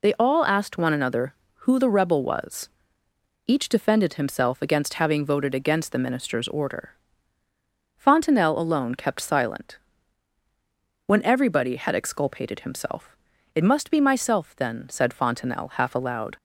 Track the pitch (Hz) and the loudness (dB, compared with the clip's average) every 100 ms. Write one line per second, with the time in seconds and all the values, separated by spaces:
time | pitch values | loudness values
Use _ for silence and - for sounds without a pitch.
0 | 208 - 240 311 302 196 202 - 165 147 | 2 2 2 4 2 0 -2 -2 0 2
1 | 127 123 131 _ _ _ - 262 254 202 | 0 -2 -4 _ _ _ 0 2 4 2
2 | 180 156 127 - - - - _ _ _ | 2 0 0 -4 -6 -14 -16 _ _ _
3 | _ _ _ _ - 277 - 220 - 220 | _ _ _ _ -2 -2 2 0 2 2
4 | 180 - 139 - 123 127 - 151 147 - | 2 -2 -4 0 0 0 0 0 -2 -2
5 | 160 151 143 143 139 135 143 160 156 127 | 0 0 0 -2 0 -2 0 0 -2 -4
6 | 127 123 - 117 117 151 139 - - _ | -4 -6 -6 -6 -4 -6 -6 -8 -14 _
7 | _ _ _ _ _ _ _ _ _ _ | _ _ _ _ _ _ _ _ _ _
8 | - 311 311 254 160 156 165 156 120 123 | 4 4 4 4 4 2 0 0 -2 -4
9 | - - - 143 120 - - - _ _ | -4 -6 -2 0 0 -6 -16 -20 _ _
10 | _ _ _ _ _ _ _ _ _ _ | _ _ _ _ _ _ _ _ _ _
11 | - 208 - 254 262 156 127 123 - - | 2 2 4 2 2 2 -2 -4 -2 -4
12 | - - 143 - 127 - - - - - | -4 -4 -6 -4 -8 -8 -10 -8 -8 -8
13 | - _ _ _ _ - 180 294 - 311 | -14 _ _ _ _ 2 2 2 2 2
14 | 277 262 - 208 - _ 123 117 143 - | 4 2 0 -2 -2 _ -6 -6 -12 -2
15 | 123 - 123 120 127 - - - 127 127 | -2 2 -2 0 -4 -6 -6 -4 -2 -2
16 | 127 117 107 - | -4 -6 -8 -10